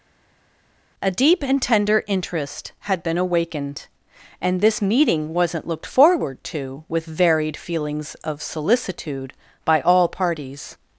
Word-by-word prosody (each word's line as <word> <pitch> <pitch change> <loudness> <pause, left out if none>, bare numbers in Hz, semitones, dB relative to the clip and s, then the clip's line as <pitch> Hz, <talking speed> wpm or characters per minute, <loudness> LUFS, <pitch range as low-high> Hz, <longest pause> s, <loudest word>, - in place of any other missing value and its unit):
A 195 - +2
deep 290 - +4
and 275 0 +1
tender 215 -3 +3
interest 175 -7 -4
had 190 -5 -2
been 165 +1 -1
awakened; 170 -6 -2 0.5
and 180 0 0
this 215 0 +3
meeting 195 - +2
wasn't 175 -2 -1
looked 165 -2 -5
forward 280 - +4
to 140 -2 -7
with 165 0 -2
varied 160 -2 +1
feelings 150 -3 -5
of 150 -1 -5
solicitude 155 - -2 0.3
by 160 -1 +4
all 180 0 +5
parties. 155 -7 -5
170 Hz, 125 wpm, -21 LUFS, 155-195 Hz, 0.5 s, all